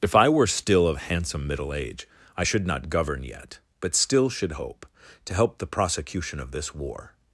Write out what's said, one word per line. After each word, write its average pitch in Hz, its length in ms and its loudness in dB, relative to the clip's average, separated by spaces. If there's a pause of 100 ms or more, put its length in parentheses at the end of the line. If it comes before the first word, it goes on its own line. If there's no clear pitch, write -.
IF 98 120 -2
I 117 140 8
were 151 180 6
still 90 400 4
of 78 100 0
handsome 82 480 -2
middle 71 260 -4
age 71 360 -8 (280)
I 90 80 -2
should 95 240 0
not 76 220 -2
govern 76 340 -2
yet, - 380 -14 (220)
but 90 120 -2
still 131 360 4
should 90 240 -4
hope - 320 -10 (400)
To 95 80 -8
help 113 240 2
the - 80 -6
prosecution 85 760 -4
of 65 120 -12
this 71 220 -8
war. 67 420 -10 (180)